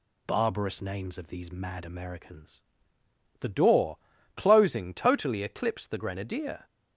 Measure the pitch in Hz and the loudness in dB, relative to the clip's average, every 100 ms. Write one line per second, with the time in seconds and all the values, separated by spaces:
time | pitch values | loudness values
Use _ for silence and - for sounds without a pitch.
0 | _ _ - 104 113 101 101 - 98 98 | _ _ -2 2 2 2 -4 -4 -6 -4
1 | 92 90 85 90 82 87 92 90 87 87 | -6 -8 -8 -10 -8 -6 -6 -6 -8 -8
2 | 90 90 - 80 76 - _ _ _ _ | -8 -10 -12 -18 -18 -20 _ _ _ _
3 | _ _ _ _ 120 101 196 170 82 76 | _ _ _ _ -6 2 4 4 2 -8
4 | _ _ _ - 190 214 202 113 90 - | _ _ _ -2 6 8 8 2 -6 0
5 | 240 277 139 104 101 - 240 - - 104 | 2 2 0 -2 -4 -2 -4 -4 -8 -4
6 | 101 92 113 240 302 - - _ _ | -4 -6 -6 -6 -6 -10 -14 _ _